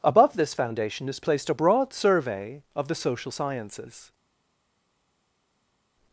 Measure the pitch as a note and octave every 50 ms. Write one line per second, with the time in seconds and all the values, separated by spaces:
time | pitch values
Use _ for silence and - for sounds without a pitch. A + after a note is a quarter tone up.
0 | - D#3 C3 G#3 C4 D4 - F#3 D3+ - - - C3 A#2 A2+ A2 G#2+ G#2+ - -
1 | C3+ C3+ C3 - - E3+ D3+ C3+ - - D3 A#2 D#3 F3 A3 C4 C4+ C4 - -
2 | - - C#4+ C4 C3 B2 G2+ G2 G2 A2 C3 D3 _ _ _ D3 C#3+ C3+ E3 -
3 | - D#3 B2 - - C3+ - - D3+ C#3 C3+ B2 G#2+ G2+ - - C3+ A#2+ - -
4 | - - _ _ _ _ _ _ _ _ _ _ _ _ _ _ _ _ _ _
5 | _ _ _ _ _ _ _ _ _ _ _ _ _ _ _ _ _ _ _ _
6 | _ _